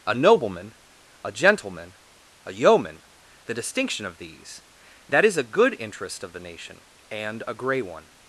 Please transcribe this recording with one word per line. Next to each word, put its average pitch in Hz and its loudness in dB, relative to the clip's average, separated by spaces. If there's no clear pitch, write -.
A 104 0
nobleman, 117 4
a 107 -6
gentleman, 101 2
a 92 -12
yeoman; 113 4
the 117 -8
distinction 117 -6
of 85 -10
these: - -18
that 151 6
is 202 4
a 143 0
good 208 2
interest 101 -10
of 87 -14
the 90 -12
nation, 85 -16
and 107 -8
a 120 -8
grey 127 -4
one 82 -12